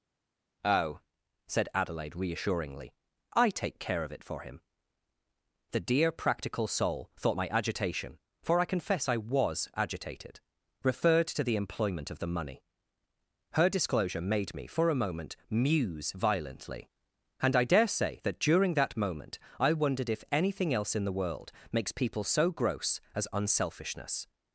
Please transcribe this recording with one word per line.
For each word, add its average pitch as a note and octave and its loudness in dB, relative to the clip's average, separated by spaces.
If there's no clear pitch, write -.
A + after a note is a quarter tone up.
"Oh," F2+ 2
said - 0
Adelaide D#2+ -2
reassuringly, E2 -2
"I A#3+ 4
take - -6
care E2+ -2
of D2 -6
it - -14
for D#2 -8
him!" C2+ -12
The A2 0
dear C#3+ 2
practical A#2+ -2
soul E2 -2
thought G2+ 2
my F#2 0
agitation, G2+ -2
for E3+ 2
I F3 2
confess - -2
I A#2+ 2
was A2 0
agitated, - -6
referred E3 4
to - -4
the A2+ 2
employment G2 -2
of E2 -8
the F2 -4
money. D#2+ -4
Her E3+ 4
disclosure A2+ 0
made G2+ 0
me C2 -10
for E3 0
a D#3 2
moment F2+ -2
muse A#2 2
violently, D#2 -2
and C3 2
I B2+ 6
dare G#3 6
say D#2+ -2
that G2 0
during F3 4
that C#3+ 0
moment F2 -4
I D3 4
wondered C#3 0
if A2 -2
anything F3 0
else G#2+ 0
in G2+ 2
the G2 0
world F2+ -2
makes A2+ 0
people A2 -2
so E3 2
gross F#2+ -2
as G#2+ -2
unselfishness. - -2